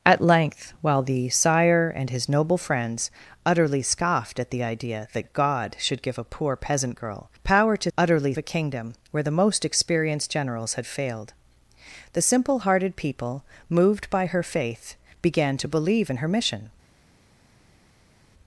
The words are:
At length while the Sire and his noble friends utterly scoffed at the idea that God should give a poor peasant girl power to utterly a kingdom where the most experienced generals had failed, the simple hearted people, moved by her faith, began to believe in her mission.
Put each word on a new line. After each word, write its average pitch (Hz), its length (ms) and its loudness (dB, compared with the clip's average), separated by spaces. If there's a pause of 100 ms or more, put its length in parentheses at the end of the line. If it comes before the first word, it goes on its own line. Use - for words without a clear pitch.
At 185 180 6
length 165 580 2
while 139 220 2
the 127 260 -2
Sire 165 640 4
and 131 140 -4
his 120 180 -4
noble 156 300 2
friends 117 540 -4 (340)
utterly 156 380 2
scoffed 170 560 -2
at 123 100 -6
the 123 140 -4
idea 113 500 -6
that - 200 -6
God 139 440 -2
should - 240 -4
give - 160 -6
a 120 60 -8
poor 139 320 -4
peasant 135 400 -4
girl 107 340 -10 (140)
power 208 340 4
to 175 200 -2
utterly 156 400 2
a 156 60 -6
kingdom 127 500 -4 (180)
where 151 120 -2
the 147 80 0
most 190 340 2
experienced 156 680 0
generals 120 440 -4
had 123 120 -6
failed, 117 460 -8 (800)
the 170 100 0
simple 254 380 2
hearted 190 340 2
people, 127 480 -6 (280)
moved 190 400 4
by 185 160 0
her 175 160 0
faith, 120 540 -6 (260)
began 147 340 2
to 147 120 -6
believe 160 420 0
in 127 80 -2
her 156 100 -2
mission. 117 440 -2 (1700)